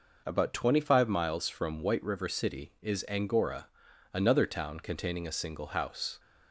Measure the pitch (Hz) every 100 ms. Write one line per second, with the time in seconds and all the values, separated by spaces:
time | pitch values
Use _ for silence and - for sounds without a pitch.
0 | _ _ - 87 85 - 120 147 143 131
1 | 117 90 80 82 - - 82 80 87 110
2 | 101 95 90 - 110 69 73 _ 107 98
3 | - 101 101 117 69 67 - _ - -
4 | _ 95 101 135 104 85 76 76 - 82
5 | 87 87 85 - 82 78 73 87 69 -
6 | - - _ _ _